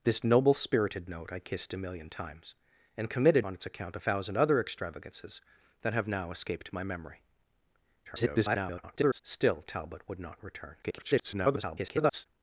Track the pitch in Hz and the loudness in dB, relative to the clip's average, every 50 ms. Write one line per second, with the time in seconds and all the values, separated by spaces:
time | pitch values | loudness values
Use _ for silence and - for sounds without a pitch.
0 | _ 120 113 - - 113 120 123 135 139 139 - - - - 117 104 98 - 95 | _ 2 2 2 4 6 6 8 8 6 4 4 2 2 4 2 4 2 -2 -6
1 | 87 92 85 82 82 - 90 92 _ - 98 87 - - 92 95 95 90 90 85 | -8 -8 -10 -10 -8 -8 -8 -10 _ -6 -6 -6 -4 -6 -6 -6 -4 -6 -6 -8
2 | 80 82 - - 92 78 76 82 - - - _ _ _ _ _ _ _ _ - | -10 -10 -8 -8 -8 -8 -10 -14 -18 -20 -20 _ _ _ _ _ _ _ _ -6
3 | 110 110 - 127 127 151 160 135 107 95 92 - - - - - 98 87 - - | -6 -4 0 6 6 8 8 6 4 2 -6 -8 -10 -12 -8 -8 -8 -8 -8 -2
4 | - 113 101 98 95 104 95 110 147 151 151 123 107 - - - 95 85 76 - | 0 2 2 2 0 0 2 2 4 6 4 2 2 0 -6 -6 -8 -8 -8 -10
5 | - - - - - - - - _ _ _ _ _ _ _ _ - 113 107 117 | -14 -12 -14 -14 -14 -14 -14 -16 _ _ _ _ _ _ _ _ -4 0 0 0
6 | 101 107 101 95 90 85 85 - - - 87 - - - - 92 95 95 92 87 | 0 0 -2 -2 -2 -4 -6 -6 -4 -4 -6 -6 -6 -8 -6 -6 -4 -4 -6 -6
7 | 80 - - - _ _ _ _ _ _ _ _ _ _ _ _ _ _ _ _ | -8 -12 -16 -18 _ _ _ _ _ _ _ _ _ _ _ _ _ _ _ _
8 | _ - - - - - 73 113 101 98 107 104 95 92 87 90 - - - - | _ -10 -2 0 0 2 4 2 2 4 2 0 -2 -4 -6 -8 -10 -12 -2 2
9 | - 143 123 - _ - - - - 120 90 73 - - - 90 78 85 87 - | 2 2 2 0 _ -8 -2 2 2 2 2 0 -6 -8 -6 -6 -6 -6 -10 -12
10 | - - 98 90 90 78 - _ - 98 - - - 71 73 _ - - - - | -10 -10 -10 -8 -8 -12 -12 _ -16 -14 -12 -12 -14 -14 -16 _ -6 -6 -6 -6
11 | - - 147 120 _ - - 101 92 139 135 - - 90 80 87 98 - - - | -2 0 0 0 _ -2 -4 2 2 2 2 2 -6 -6 -6 -6 -6 -2 0 2
12 | 151 147 - - - _ _ _ | 2 2 2 0 -10 _ _ _